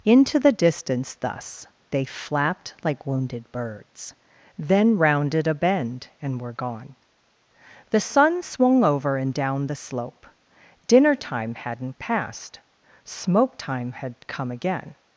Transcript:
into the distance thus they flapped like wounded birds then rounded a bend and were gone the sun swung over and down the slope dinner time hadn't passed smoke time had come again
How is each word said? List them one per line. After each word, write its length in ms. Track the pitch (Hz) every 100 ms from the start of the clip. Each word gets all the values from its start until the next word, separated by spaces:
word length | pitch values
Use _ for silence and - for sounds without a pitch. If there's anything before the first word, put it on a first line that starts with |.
into 360 | 208 247 269 294
the 120 | 285
distance 600 | 226 170 - - 127 131
thus 540 | - 117 - - - - _ _
they 140 | 139
flapped 680 | 135 - - 147 147 180 - -
like 220 | 165 135
wounded 460 | 139 131 127 120 113
birds 640 | 123 117 101 - - - _ _ _ _ -
then 400 | 147 196 226 208
rounded 500 | 156 147 147 156 156
a 60 |
bend 540 | 147 175 190 120 127 - _
and 200 | 143 123
were 120 | 123
gone 420 | 117 123 113 131 135 _ _ _ _ _ _ - - _
the 80 | 214
sun 420 | - 285 302 349
swung 420 | - - 254 262
over 340 | 185 143 139 135
and 160 | 135
down 340 | 131 135 135 139
the 80 |
slope 540 | 147 - 127 127 _ - _ _ _ - _ -
dinner 300 | 240 294 277
time 400 | - 123 113 117
hadn't 420 | 123 120 127 -
passed 640 | - 226 117 - - - _ _ _ _
smoke 500 | - - - 190 254 -
time 360 | - 127 123
had 200 | 120 131 117 -
come 240 | - 123
again 420 | 123 185 175 - - _